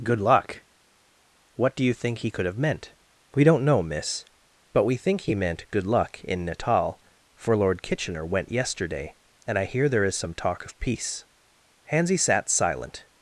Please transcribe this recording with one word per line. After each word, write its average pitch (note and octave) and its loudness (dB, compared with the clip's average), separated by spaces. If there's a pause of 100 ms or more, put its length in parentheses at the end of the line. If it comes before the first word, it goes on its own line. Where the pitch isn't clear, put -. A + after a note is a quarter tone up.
"Good A2+ 2
luck! A2 2 (920)
What B2 0
do C3+ 0
you B2 4
think A#2+ -4
he A2+ -2
could - -4
have F2+ -4
meant?" C3+ -4 (420)
"We C#3 4
don't D3 6
know, C#3 4
miss, D#2 -6 (480)
but A2+ 6
we B2 2
think F#3+ -2
he - -2
meant F2+ -2
good F#2+ 0
luck G2+ 0
in F2+ -4
Natal, E2+ -2 (340)
for A2+ 0
Lord F#2+ 2
Kitchener E2 -6
went F#2 -2
yesterday E2+ -4 (300)
and G#2+ 0
I G2 0
hear B2+ 0
there A2+ 2
is G2 0
some E2+ -6
talk - -4
of - -20
peace." - -4 (680)
Hansie F3 0
sat - 2
silent C2+ -2 (160)